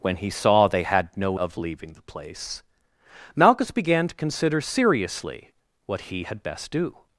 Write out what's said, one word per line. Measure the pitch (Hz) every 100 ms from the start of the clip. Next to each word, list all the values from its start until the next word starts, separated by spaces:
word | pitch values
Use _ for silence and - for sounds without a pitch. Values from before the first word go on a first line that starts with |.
When | 92 90
he | 101
saw | - 107 104 101
they | 92
had | 85 95 85
no | - 98
of | 95 90 -
leaving | 85 80 80
the | 78
place, | - 73 76 - - - _ _ _ _ _ - -
Malchus | - 185 247 262
began | - 165 165 170
to |
consider | - 156 - 160 156
seriously | - - 240 135 90 - 80 62 - _ _ _
what | - 98
he | - 92
had | 85 107
best | - 73 -
do. | 151 175 - _